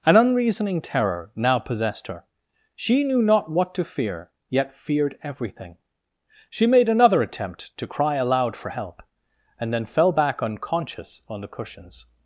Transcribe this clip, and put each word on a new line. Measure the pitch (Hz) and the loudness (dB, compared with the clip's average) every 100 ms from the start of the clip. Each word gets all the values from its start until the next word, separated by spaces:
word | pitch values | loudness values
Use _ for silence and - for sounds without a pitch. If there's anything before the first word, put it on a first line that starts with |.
An | - | 8
unreasoning | 196 247 247 240 196 208 175 | 6 6 2 0 0 -2 -4
terror | - 135 104 87 85 | -2 0 0 -2 -8
now | - 123 123 | -2 0 0
possessed | - 110 110 - - | -2 -4 -4 -4 -12
her. | 87 _ _ _ _ _ | -14 _ _ _ _ _
She | - - 262 | -10 0 0
knew | 285 254 | 2 2
not | 214 214 - | 4 2 2
what | 160 180 | -2 -2
to | - | -4
fear, | 165 - 110 85 90 _ _ | -6 -4 -4 -4 -12 _ _
yet | 127 139 | -2 -2
feared | - - 147 143 139 | -8 -4 -2 -2 -4
everything. | 147 139 110 - 90 85 _ _ _ _ _ _ _ | -12 -8 -10 -10 -16 -18 _ _ _ _ _ _ _
She | - | 0
made | 233 254 226 | 4 6 4
another | 226 240 180 | 6 6 6
attempt | 110 - 98 - - - | 0 -4 -8 -8 -16 -10
to | 117 | -8
cry | - 147 | -2 -2
aloud | 143 123 127 123 | 0 0 0 0
for | - - | -4 -10
help | 127 95 - - _ _ _ _ _ | -8 -10 -14 -20 _ _ _ _ _
and | 117 | -4
then | 117 | -2
fell | 110 - 180 | -2 2 2
back | 156 147 - | 4 0 -2
unconscious | 113 107 - 170 160 - - - _ | -4 -6 -4 -4 -4 -10 -10 -10 _
on | 104 | -10
the | 98 | -10
cushions. | - 110 - 90 - - _ | -10 -12 -12 -16 -16 -18 _